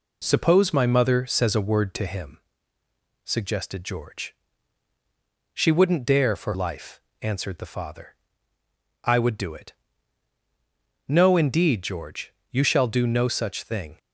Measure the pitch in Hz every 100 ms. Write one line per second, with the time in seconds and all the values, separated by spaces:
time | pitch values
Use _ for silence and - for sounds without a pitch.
0 | _ _ - 135 - 180 196 151 123 123
1 | 123 123 127 - 117 107 98 107 101 -
2 | 92 95 71 69 _ _ _ _ _ _
3 | _ _ - 117 98 101 - 92 90 90
4 | 73 - - _ _ _ _ _ _ _
5 | _ _ _ _ _ - 165 156 180 170
6 | 123 139 127 98 - 92 87 73 - -
7 | _ _ 110 98 - 90 87 - 80 76
8 | - _ _ _ _ _ _ _ _ _
9 | - 123 117 107 90 78 - _ _ _
10 | _ _ _ _ _ _ _ _ _ _
11 | - 156 185 180 147 143 175 107 - 90
12 | 76 - - _ _ 123 143 151 127 123
13 | 120 120 123 - 107 - - 110 80 76
14 | _